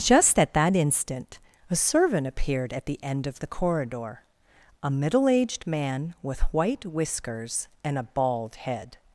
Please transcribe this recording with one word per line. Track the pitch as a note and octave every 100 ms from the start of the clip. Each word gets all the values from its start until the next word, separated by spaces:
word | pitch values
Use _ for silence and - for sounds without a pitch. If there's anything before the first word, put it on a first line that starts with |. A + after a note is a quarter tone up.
Just | - C4 - -
at | D#3
that | - D#3+
instant | F#3+ D3 - - C3 B2 - _ _ -
a |
servant | F3 - D#4 F4+ F#3+
appeared | C3 - - C3 B2+
at | B2+ -
the | -
end | C#3 C3+ C#3
of | -
the | -
corridor, | - F3+ E3 B2 B2 A2+ G#2+ _ _ _ _ - _
a | D3
middle | C#3 D3 B3+ C4+
aged | B3+ B3 - -
man | D#3 C#3 C3 D#3+ -
with | C#3 B2+ -
white | D#3 F3+ C#4
whiskers | F#3 D#3 D#3 - - A2+ A#2 - - _
and | D3+ C#3
a |
bald | A#2 - C3 A#2 A2+ -
head. | - A#2 A#2 - _